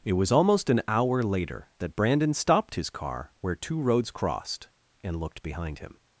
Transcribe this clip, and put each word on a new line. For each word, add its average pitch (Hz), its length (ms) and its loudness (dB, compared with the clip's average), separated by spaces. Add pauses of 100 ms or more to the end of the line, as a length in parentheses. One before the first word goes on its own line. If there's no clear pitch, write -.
It 107 100 0
was 92 180 2
almost 190 380 4
an 117 180 4
hour 123 340 0
later 92 560 -4
that 85 180 -8
Brandon 147 380 2
stopped 180 420 2
his 82 140 -4
car 64 520 -8
where 90 140 -2
two 160 240 -6
roads 120 320 2
crossed, - 580 -4 (340)
and 87 120 -4
looked 80 280 -6
behind 80 360 -8
him. - 220 -18 (200)